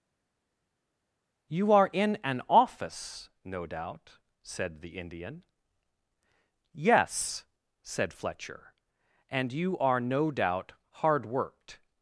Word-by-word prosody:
"You 200 +7 +2
are 195 -2 +8
in 205 +3 +1
an 130 -2 -2
office, - - +2 0.2
no 90 -2 -8
doubt," 80 - -11 0.2
said 80 -5 -7
the 85 +3 -13
Indian. 85 - -12 1.3
"Yes," - - +3 0.4
said - - -4
Fletcher. - - -10 0.6
"And 130 -2 -2
you 180 +5 -2
are 130 -2 +2
no 135 +6 0
doubt 95 -9 -2 0.2
hard 150 -7 +1
worked." 125 +5 -6
130 Hz, 100 wpm, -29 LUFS, -, 1.3 s, are